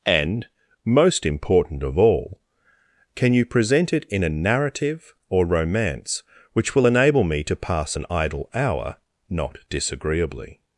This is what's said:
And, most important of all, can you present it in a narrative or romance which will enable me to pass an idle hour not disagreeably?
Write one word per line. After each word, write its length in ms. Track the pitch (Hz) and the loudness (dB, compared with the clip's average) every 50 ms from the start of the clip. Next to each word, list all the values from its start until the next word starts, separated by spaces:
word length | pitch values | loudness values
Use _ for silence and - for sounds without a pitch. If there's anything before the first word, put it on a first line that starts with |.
| _ | _
And, 420 | - 87 80 73 78 104 120 - _ _ _ _ _ _ _ _ | 2 2 2 2 0 -4 -4 -6 _ _ _ _ _ _ _ _
most 400 | 110 120 143 165 185 - - - | 2 4 4 4 4 2 0 -4
important 580 | 80 76 73 - - 95 90 78 - 78 69 69 | -4 -4 -4 0 2 2 2 2 0 -6 -6 -6
of 140 | 65 65 | -4 2
all, 420 | 85 107 113 95 67 - - 92 _ _ _ _ _ _ _ _ _ _ _ _ _ _ _ _ | 4 4 4 4 2 -4 -10 -16 _ _ _ _ _ _ _ _ _ _ _ _ _ _ _ _
can 180 | - 131 123 123 | -2 0 2 4
you 120 | 123 120 | 2 2
present 480 | - - 123 110 104 135 156 180 - 160 | 2 0 -2 0 2 2 0 2 0 -2
it 120 | 151 - _ | -4 -4 _
in 140 | 101 98 90 | -4 -2 -2
a 60 | 80 | -2
narrative 840 | 78 78 82 101 117 131 147 139 _ - 147 143 156 160 _ - _ _ _ _ | -2 0 0 0 0 0 -2 -4 _ -4 -6 -6 -6 -8 _ -20 _ _ _ _
or 160 | 98 92 92 | 0 0 2
romance 800 | 85 87 82 80 82 92 113 113 87 69 57 - - - - _ _ _ - _ _ _ | 2 2 0 0 0 -2 -2 -2 -2 -4 -8 -8 -10 -10 -10 _ _ _ -20 _ _ _
which 220 | 113 113 - - | -2 -2 2 2
will 120 | 139 127 | 4 4
enable 380 | 120 120 123 131 151 147 - | 4 4 4 4 4 4 2
me 200 | 92 82 76 73 | 0 0 0 -2
to 140 | 76 - - | -2 -4 -6
pass 400 | - - - 90 78 76 - - | -6 -4 -4 -2 -2 -2 -4 -6
an 120 | 78 76 | -8 -6
idle 420 | - 87 85 78 76 76 71 - _ - | -4 -2 -2 -2 -2 -4 -6 -10 _ -4
hour 440 | 120 143 127 82 65 57 - - _ _ _ _ _ _ _ | -4 -2 -2 -2 -4 -6 -8 -10 _ _ _ _ _ _ _
not 280 | 90 82 73 - - - _ _ | -4 -4 -4 -6 -8 -14 _ _
disagreeably? 920 | - 71 - - - 65 - 78 78 85 85 73 62 60 52 - - _ _ _ _ | -6 -6 -4 -6 -8 -6 -4 -2 0 0 -2 -2 -4 -12 -14 -16 -18 _ _ _ _